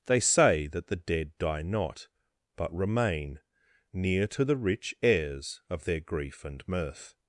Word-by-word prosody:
They 125 0 +5
say 75 -9 +7
that 85 +3 -7
the 100 - -2
Dead 85 -4 -3
die 75 0 -2
not, 100 +5 -4 0.5
but - - -5
remain 90 - -1 0.5
Near 95 +2 +1
to 135 - 0
the 145 +2 +3
rich 95 -8 -2
heirs 70 -2 +2
of - - -7
their 85 -3 -1
grief 70 -4 -7
and 70 -1 -12
mirth. 90 -6 -5
85 Hz, 155 wpm, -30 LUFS, 75-100 Hz, 0.5 s, say